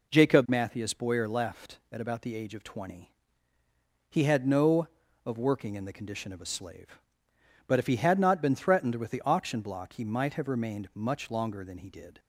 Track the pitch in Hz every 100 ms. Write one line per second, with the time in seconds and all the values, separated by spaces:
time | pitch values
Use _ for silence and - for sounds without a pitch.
0 | _ 156 151 147 123 123 117 123 110 -
1 | 120 120 107 117 113 - - - _ 117
2 | 113 117 123 110 107 107 - 113 92 90
3 | 98 _ _ _ _ _ _ _ _ _
4 | _ 165 143 143 131 139 156 165 160 _
5 | _ _ - 113 127 135 110 101 98 90
6 | 104 101 101 90 90 - 92 87 90 -
7 | _ _ _ _ _ _ - 127 120 120
8 | 160 190 185 185 147 127 - 185 127 117
9 | 113 127 139 175 - 117 101 92 92 -
10 | 107 117 139 156 135 123 113 104 98 104
11 | 110 143 - 113 113 101 95 87 92 80
12 | 87 -